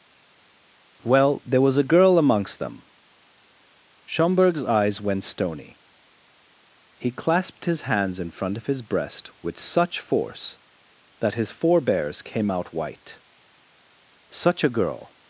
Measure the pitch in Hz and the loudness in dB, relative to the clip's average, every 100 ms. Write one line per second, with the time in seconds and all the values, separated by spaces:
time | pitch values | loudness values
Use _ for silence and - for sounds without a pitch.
0 | _ _ _ _ _ _ _ _ _ _ | _ _ _ _ _ _ _ _ _ _
1 | 113 135 139 143 117 127 135 135 135 165 | 2 4 4 0 0 4 4 4 4 6
2 | 190 180 147 107 95 - 64 - _ _ | 6 6 4 2 0 -8 -10 -10 _ _
3 | _ _ _ _ _ _ _ _ _ _ | _ _ _ _ _ _ _ _ _ _
4 | - - 170 185 185 165 113 110 104 104 | -8 0 2 4 4 2 0 2 2 0
5 | 101 98 - - 92 78 - - _ _ | -2 -2 -4 -4 -4 -4 -14 -20 _ _
6 | _ _ _ _ _ _ _ _ _ _ | _ _ _ _ _ _ _ _ _ _
7 | 123 127 - 170 180 _ - 165 131 104 | -6 -4 -2 0 -2 _ -4 -4 -2 -2
8 | 95 92 85 - 95 104 - 135 113 92 | -2 -4 -10 -6 -6 -4 -4 -6 -2 -4
9 | 73 - - _ 85 - - 170 175 - | -4 -10 -16 _ -10 -8 -2 0 0 -4
10 | - 120 64 - - - _ _ _ _ | -2 -2 -2 -8 -12 -14 _ _ _ _
11 | _ _ 107 113 110 - 165 175 123 92 | _ _ -4 -2 -6 -2 0 2 2 -2
12 | 76 - - 117 104 90 - 82 76 - | -2 -8 -8 -4 -2 -2 -4 -6 -8 -10
13 | - - _ _ _ _ _ _ _ _ | -20 -20 _ _ _ _ _ _ _ _
14 | _ _ _ - 175 175 143 120 87 58 | _ _ _ 0 0 2 0 0 -2 -4
15 | - _ | -14 _